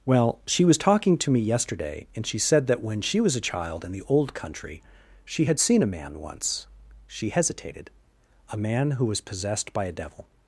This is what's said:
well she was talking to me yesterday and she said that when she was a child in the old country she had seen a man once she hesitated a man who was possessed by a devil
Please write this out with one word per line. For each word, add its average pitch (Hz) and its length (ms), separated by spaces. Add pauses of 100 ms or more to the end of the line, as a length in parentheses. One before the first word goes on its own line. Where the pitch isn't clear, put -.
well 123 440
she - 180
was 170 140
talking 202 400
to - 100
me 127 100
yesterday 87 760
and 110 100
she - 140
said 151 260
that 127 160
when 107 200
she 202 200
was 185 140
a 117 60
child 85 440
in 92 60
the 95 160
old 139 260
country - 480 (420)
she - 220
had 156 160
seen 233 240
a 101 100
man 73 280
once - 460 (400)
she - 240
hesitated 80 600 (560)
a - 80
man 113 360
who 127 160
was 104 120
possessed 101 540
by 104 100
a 90 100
devil - 360 (180)